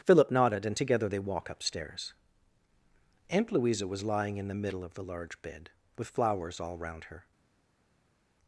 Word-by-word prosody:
Philip 175 Hz, -9 st, +9 dB
nodded 120 Hz, -5 st, +5 dB
and 105 Hz, -1 st, -2 dB
together 120 Hz, -6 st, +3 dB
they 100 Hz, 0 st, -2 dB
walk 100 Hz, 0 st, -4 dB
upstairs. -, -, -5 dB, 1.2 s
Aunt 210 Hz, +6 st, +2 dB
Louisa 115 Hz, -, +2 dB
was 100 Hz, +1 st, -5 dB
lying 105 Hz, -1 st, -1 dB
in 100 Hz, 0 st, -5 dB
the 95 Hz, -, -5 dB
middle 100 Hz, -2 st, -4 dB
of 85 Hz, 0 st, -13 dB
the 100 Hz, -, -9 dB
large 85 Hz, -2 st, -9 dB
bed, -, -, -13 dB, 0.3 s
with -, -, -6 dB
flowers 95 Hz, -7 st, -1 dB
all 85 Hz, +1 st, -7 dB
round 80 Hz, -1 st, -9 dB
her. -, -, -17 dB
100 Hz, 165 wpm, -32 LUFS, 90-115 Hz, 1.2 s, Philip